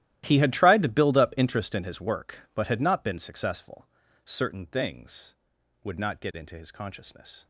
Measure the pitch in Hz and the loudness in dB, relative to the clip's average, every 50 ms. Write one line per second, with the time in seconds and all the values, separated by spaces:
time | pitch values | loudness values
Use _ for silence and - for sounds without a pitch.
0 | _ _ _ _ - - 147 139 147 135 - - - 175 202 226 175 127 110 147 | _ _ _ _ 2 4 4 6 6 4 4 6 8 8 8 8 4 2 2 4
1 | 147 147 127 139 127 - - - 127 127 - 117 101 - - 101 90 92 85 - | 4 6 6 4 4 4 4 0 0 2 2 -2 -2 -2 -6 -6 -6 -6 -10 -8
2 | 90 104 104 82 - - - - _ _ _ 110 107 - 120 110 139 175 190 - | -4 -4 -4 -4 -6 -16 -20 -20 _ _ _ -6 -2 -2 -2 0 0 0 0 0
3 | _ 107 90 85 - - - - - 101 87 - - - - - _ _ _ _ | _ -6 -4 -4 -8 -8 -6 -4 -4 -4 -4 -6 -12 -14 -20 -20 _ _ _ _
4 | _ _ _ _ _ - - - 131 - - 95 90 80 - 127 139 95 67 60 | _ _ _ _ _ -10 -4 -4 -4 -4 -4 -8 -12 -6 -4 -4 -4 -4 -8 -12
5 | 58 - - - - - _ _ _ _ _ _ _ _ _ _ _ 104 90 85 | -16 -14 -12 -12 -12 -14 _ _ _ _ _ _ _ _ _ _ _ -8 -6 -4
6 | 104 104 85 - - 98 85 82 80 - 87 82 80 - - - 104 98 - - | -4 -6 -6 -6 -8 -10 -10 -10 -14 -14 -16 -14 -14 -14 -12 -10 -10 -10 -10 -12
7 | - - - - - - - - - | -16 -16 -16 -16 -18 -18 -18 -16 -18